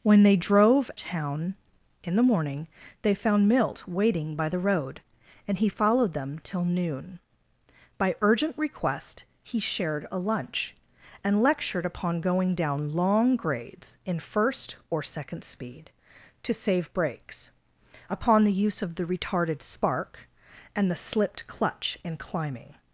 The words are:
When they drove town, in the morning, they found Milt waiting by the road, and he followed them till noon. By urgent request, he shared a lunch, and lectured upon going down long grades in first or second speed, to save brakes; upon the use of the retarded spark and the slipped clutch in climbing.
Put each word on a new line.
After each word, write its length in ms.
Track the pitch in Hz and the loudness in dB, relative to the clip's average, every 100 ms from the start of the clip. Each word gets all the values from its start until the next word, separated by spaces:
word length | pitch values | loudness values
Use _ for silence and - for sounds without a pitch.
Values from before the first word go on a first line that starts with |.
When 200 | 214 208 | 8 8
they 120 | 202 | 8
drove 540 | 196 - 202 214 269 247 - | 6 4 6 6 6 0 -8
town, 580 | - 170 147 151 170 196 _ _ _ _ | -8 -6 -4 -4 -6 -8 _ _ _ _
in 100 | - | -2
the 80 | 190 | 2
morning, 460 | 254 196 147 139 160 - - _ | 4 4 0 -4 -10 -16 -20 _
they 100 | 214 | 0
found 360 | 196 226 208 202 | 2 2 4 6
Milt 340 | 254 185 - - | 4 2 -2 -6
waiting 480 | 175 220 175 151 156 | 0 0 0 -4 -4
by 120 | 156 | -2
the 120 | 180 | 0
road, 400 | 190 185 135 151 _ _ _ - - | 0 0 -2 -12 _ _ _ -16 -6
and 100 | 180 | 0
he 100 | 214 | 0
followed 440 | - 214 247 220 | 2 2 2 2
them 260 | 151 135 156 | -2 -6 -8
till 200 | - 185 | -6 -2
noon. 540 | 175 180 175 135 175 180 _ _ _ _ _ _ _ _ | 0 0 -2 -4 -10 -16 _ _ _ _ _ _ _ _
By 160 | 190 170 | -2 2
urgent 340 | 208 226 311 - | 4 4 2 -2
request, 680 | 302 - 156 147 - - - _ | -6 -2 -4 -4 -10 -18 -20 _
he 160 | - 233 | -6 -4
shared 480 | - - 165 147 - | -4 -4 -2 -4 -6
a 60 | 190 | -6
lunch, 580 | 190 220 123 - - _ _ _ - - | -2 -4 -4 -6 -8 _ _ _ -20 -6
and 180 | 202 202 | 0 4
lectured 420 | 254 311 - 185 | 2 2 -2 -4
upon 360 | 170 - 175 170 | -4 -4 -4 -2
going 340 | 175 185 185 | 0 0 0
down 400 | 175 156 143 147 | 0 0 -2 -2
long 400 | 160 180 214 247 | 0 2 2 2
grades 600 | 254 160 123 117 - - - | 2 -2 -4 -6 -16 -20 -12
in 160 | - 170 | -6 -6
first 560 | - 214 196 - - - _ | -2 0 0 -2 -8 -8 _
or 120 | 160 | -6
second 400 | - 160 139 - | -6 -10 -10 -8
speed, 480 | - - 123 139 - _ _ - - _ | -10 -10 -14 -14 -20 _ _ -20 -20 _
to 100 | - | -4
save 380 | 220 - 180 160 | -2 0 0 0
brakes; 580 | - 156 - - - - _ _ _ _ - - | -2 -2 -4 -12 -12 -14 _ _ _ _ -20 -10
upon 360 | - - 214 | -4 4 4
the 80 | 208 | 4
use 280 | 190 208 - | 2 0 -2
of 140 | 170 | -6
the 100 | 165 | -6
retarded 560 | 170 180 - 180 165 147 | -4 -4 -2 -2 0 -4
spark 680 | - - 185 135 180 - - _ - - - - | -8 -2 -2 -2 -6 -16 -20 _ -20 -20 -10 -2
and 120 | 190 | 0
the 140 | 170 | 0
slipped 460 | - 220 202 - - | -2 0 0 -4 -16
clutch 500 | - 202 - - - | -4 -4 -2 -8 -6
in 120 | 175 160 | -10 -10
climbing. 600 | - 170 151 120 - - _ | -6 -6 -4 -8 -14 -20 _